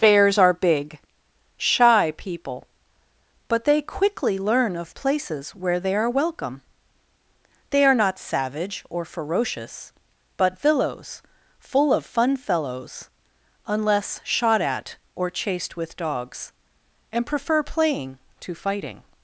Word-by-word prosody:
Bears 205 -2 +7
are 180 -1 +7
big, 155 -4 0 0.6
shy 230 -10 +5
people, 170 -3 -9 0.8
but 230 0 0
they 295 +1 +4
quickly 390 - -1
learn 220 +1 +2
of 170 -1 -9
places 270 - -3
where 180 -3 -2
they 190 +1 -2
are 220 +3 +1
welcome. 310 +6 -2 1.1
They 280 0 +4
are 270 -1 +8
not 195 -6 +2
savage 150 +9 -4
or 175 0 -4
ferocious, 165 +7 -4 0.5
but 185 -1 +2
villows, 300 +1 0 0.4
full 280 +1 +1
of - - +2
fun 250 +4 +1
fellows, 140 - -4 0.6
unless 210 -1 0
shot 225 -2 +2
at - - -3 0.2
or 180 0 -2
chased 180 -2 -4
with 165 -1 -7
dogs, 145 -7 -5 0.6
and 235 +1 -1
prefer 300 +2 0
playing 290 - -1 0.2
to 175 - -8
fighting. 200 +4 -5
200 Hz, 120 wpm, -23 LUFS, 170-250 Hz, 1.1 s, are